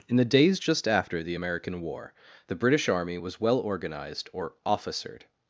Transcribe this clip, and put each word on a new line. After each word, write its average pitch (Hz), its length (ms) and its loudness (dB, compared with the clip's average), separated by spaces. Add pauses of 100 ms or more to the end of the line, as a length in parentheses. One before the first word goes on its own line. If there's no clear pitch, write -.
In 120 100 0
the 123 80 6
days 147 340 6
just - 280 0
after 92 360 0
the 85 120 -4
American 87 480 -6
War, 78 320 -10 (340)
the 98 80 -4
British 127 320 2
army 87 300 0
was 87 240 -8
well 117 180 2
organized 80 720 -6
or 90 220 -8 (120)
officered. - 600 -4 (240)